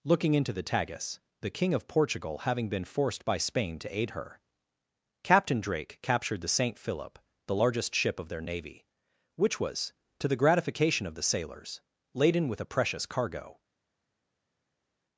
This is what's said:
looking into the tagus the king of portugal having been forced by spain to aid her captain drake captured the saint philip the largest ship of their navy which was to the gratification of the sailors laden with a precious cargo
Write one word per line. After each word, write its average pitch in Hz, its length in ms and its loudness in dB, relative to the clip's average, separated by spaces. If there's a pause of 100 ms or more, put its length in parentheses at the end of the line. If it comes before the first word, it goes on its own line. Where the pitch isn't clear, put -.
looking 160 300 4
into 143 180 4
the 92 120 -4
tagus - 560 -4 (220)
the 98 100 -4
king 180 240 0
of 110 120 -2
portugal 87 520 0
having 120 300 -2
been 95 160 -2
forced - 380 -2
by 101 140 0
spain 85 400 -2
to 82 200 -6
aid 110 140 -2
her - 300 -10 (840)
captain 175 360 6
drake 90 400 -4
captured 117 400 0
the 85 80 -6
saint 123 300 0
philip - 400 -6 (300)
the 101 80 0
largest 117 380 2
ship - 240 0
of 82 120 -8
their 85 100 -6
navy 82 460 -8 (500)
which 208 240 0
was - 320 -4 (280)
to 143 80 0
the 135 100 2
gratification 151 680 4
of 80 100 -6
the 80 60 -6
sailors 76 600 -4 (320)
laden 160 340 4
with 107 140 -4
a 92 100 -6
precious - 360 0
cargo 82 520 -4 (1600)